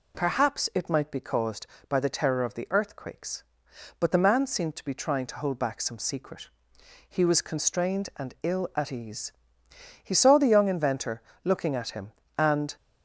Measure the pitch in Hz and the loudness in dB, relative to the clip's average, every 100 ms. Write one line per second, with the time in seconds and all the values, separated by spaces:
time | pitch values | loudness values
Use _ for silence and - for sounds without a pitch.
0 | _ - 175 - 285 - - 190 170 160 | _ -4 -2 2 0 0 -4 -4 0 0
1 | 147 135 - 123 113 107 - - _ 139 | 0 -6 -2 0 0 -4 -14 -20 _ 0
2 | 135 - 143 127 120 - - 196 214 - | 0 0 0 2 -2 -4 -2 0 -2 -10
3 | - - - - _ _ _ - - _ | -14 -14 -14 -14 _ _ _ -20 -20 _
4 | 165 175 190 247 269 - 160 - - 131 | 2 4 4 4 0 -2 -4 -4 -8 -6
5 | - 135 127 - 143 131 120 - - 117 | -4 -4 -4 -4 -4 -2 -4 -4 -8 -6
6 | - 135 - - - _ _ _ - - | -6 -8 -10 -16 -18 _ _ _ -20 -20
7 | _ - 175 175 - 156 - - 180 196 | _ 0 2 2 0 -4 -2 0 -2 -2
8 | 202 - 131 - 165 185 185 - 143 123 | -6 -8 -10 -4 -4 -2 -2 -4 -4 -6
9 | 113 104 - _ _ _ _ - - - | -8 -10 -12 _ _ _ _ -20 -20 -20
10 | - 190 262 285 269 208 202 180 147 135 | -4 4 6 6 6 6 4 2 0 0
11 | 127 113 _ - 175 185 160 131 113 107 | -4 -6 _ -8 -2 0 0 -2 -4 -10
12 | 101 _ _ - 156 147 147 - _ _ | -12 _ _ 0 2 2 -2 -8 _ _